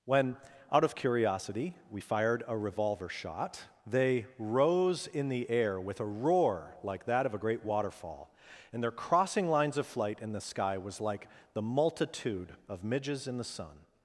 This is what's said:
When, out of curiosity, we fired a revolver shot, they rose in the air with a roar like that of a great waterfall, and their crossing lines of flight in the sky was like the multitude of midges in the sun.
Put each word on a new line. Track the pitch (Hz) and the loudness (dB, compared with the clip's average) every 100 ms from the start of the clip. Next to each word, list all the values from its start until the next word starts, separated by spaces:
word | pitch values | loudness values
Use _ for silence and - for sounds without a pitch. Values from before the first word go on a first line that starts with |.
When, | - 135 131 127 - - - | 4 4 4 -2 -14 -20 4
out | 147 | 4
of | 156 | 4
curiosity, | - 131 120 107 95 - 104 170 - - | 2 2 4 4 2 -4 -4 -6 -8 -10
we | 104 | -10
fired | - 107 110 117 117 | -2 2 4 2 0
a | 113 | -2
revolver | 104 98 104 101 90 | -2 0 0 0 -6
shot, | - 90 82 160 - - _ - | -8 -8 -6 -6 -8 -18 _ -2
they | 123 131 123 107 - | 2 4 2 -2 -8
rose | 107 123 147 180 185 165 - | 0 4 4 4 2 0 -4
in | 151 139 | -4 -2
the | 127 113 | -2 0
air | 117 107 95 | 2 2 0
with | 95 98 | -4 -4
a | |
roar | 107 104 143 180 143 90 76 - | -6 0 2 4 4 0 -8 -8
like | 101 95 | -6 -6
that | - 120 | 0 0
of | 135 | 0
a | 107 | -2
great | 110 113 | -2 -2
waterfall, | 107 104 101 - 85 73 76 _ - - - | 0 0 0 -6 -12 -12 -16 _ -20 -20 -10
and | 117 | -4
their | 117 | -4
crossing | 113 - 170 185 214 180 | -4 2 4 4 2 2
lines | 151 147 143 | 4 4 0
of | 131 | -2
flight | 120 104 107 | -2 -2 -2
in | 110 | -6
the | 104 | -6
sky | - - 98 98 | -6 -2 0 -2
was | 98 92 | -6 -4
like | 107 101 - - - | -4 -4 -10 -20 -8
the | 113 | -6
multitude | 110 131 165 160 156 - 127 98 90 - - | 0 2 2 2 -4 -2 -4 -4 -8 -16 -12
of | 95 | -8
midges | 104 131 135 139 131 | -2 -2 -2 -6 -6
in | 123 | -6
the | |
sun. | 117 - 82 73 - _ | -8 -10 -12 -14 -20 _